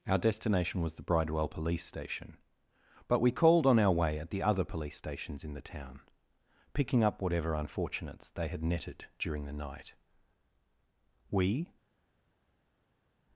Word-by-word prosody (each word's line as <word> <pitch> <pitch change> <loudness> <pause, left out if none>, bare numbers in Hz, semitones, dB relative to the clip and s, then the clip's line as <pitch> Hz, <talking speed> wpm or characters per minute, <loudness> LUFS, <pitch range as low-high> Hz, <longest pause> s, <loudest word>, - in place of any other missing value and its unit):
Our 95 -1 +4
destination 100 -3 +1
was 80 -1 -2
the - - -13
Bridewell 80 -2 +1
Police 85 +3 -2
Station, - - -7 0.7
but - - +3
we 125 0 +6
called 165 +3 +6
on 130 -3 +8
our 105 -3 +6
way 80 -3 +2
at 80 +2 -9
the 100 - -2
other 105 -3 +3
police 75 -3 -6
stations 70 - -7
in 75 -2 -8
the 75 - -9
town, 70 -1 -12 0.7
picking 130 -4 +3
up 105 -1 +2
whatever 85 -3 0
unfortunates 75 -1 -4
they - - -4
had 80 - -6
netted 85 -1 -3
during 75 -2 -3
the 70 - -9
night. 75 -2 -9 1.4
We 100 - +1
85 Hz, 145 wpm, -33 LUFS, 75-105 Hz, 1.4 s, on